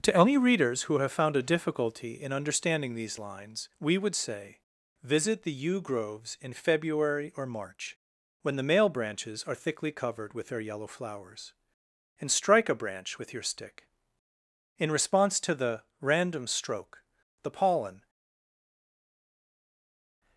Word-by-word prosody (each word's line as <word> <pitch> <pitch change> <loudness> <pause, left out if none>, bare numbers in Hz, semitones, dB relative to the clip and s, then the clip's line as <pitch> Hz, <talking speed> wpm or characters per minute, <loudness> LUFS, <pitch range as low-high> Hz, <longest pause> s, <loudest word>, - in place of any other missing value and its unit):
To 215 -3 +5
any 240 +12 +8
readers 245 - +5
who 155 -4 +1
have 135 -1 0
found 155 -3 +2
a 135 - +3
difficulty 125 -7 -1
in 135 -2 -6
understanding 145 -1 0
these 110 -1 -6
lines, 105 +1 -10
we 165 +4 +3
would 200 -2 -1
say: 100 -1 -4 0.4
visit 180 - +2
the 165 - -3
Yew 165 +8 -2
groves 115 -5 -5
in 130 -3 -12
February 150 -1 0
or 135 - -6
March, 105 -7 -10 0.4
when 145 -2 -2
the 130 - -2
male 190 +10 +6
branches 110 - -5
are - - -5
thickly 155 -1 -4
covered 115 -6 -7
with - - -9
their 120 -3 -5
yellow 105 -1 -9
flowers, 105 -7 -12 0.7
and 145 -2 -2
strike 210 +3 +6
a - - +3
branch 95 -1 -7
with - - -12
your - - -8
stick. - - -6 0.9
In 155 -1 0
response 195 +6 +4
to 175 -3 -1
the 120 -5 -2 0.2
"random 155 -1 +1
stroke" - - -4 0.4
the - - -5
pollen 160 - 0
140 Hz, 145 wpm, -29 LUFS, 115-165 Hz, 0.9 s, any